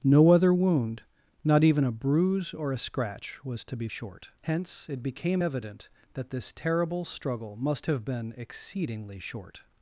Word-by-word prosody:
No 145 +4 +9
other 180 +1 +8
wound, 150 -12 +2 0.4
not 150 0 +6
even 155 -2 +6
a 130 - +1
bruise 170 +10 +1
or 145 -3 -4
a 130 - -2
scratch, 115 -2 -5
was 125 -4 -6
to - - -8
be 115 -1 -5
short. 105 -3 -10
Hence, 165 +3 -3
it 135 -4 -6
became 170 +7 -1
evident 120 -11 -4 0.2
that 130 -1 -7
this 130 -2 -5
terrible 170 +1 -1
struggle 115 -9 -6
must 135 +3 -2
have 140 -9 0
been 115 -3 -5
exceedingly 115 - -7
short. 90 - -11
135 Hz, 165 wpm, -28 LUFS, 115-165 Hz, 0.4 s, No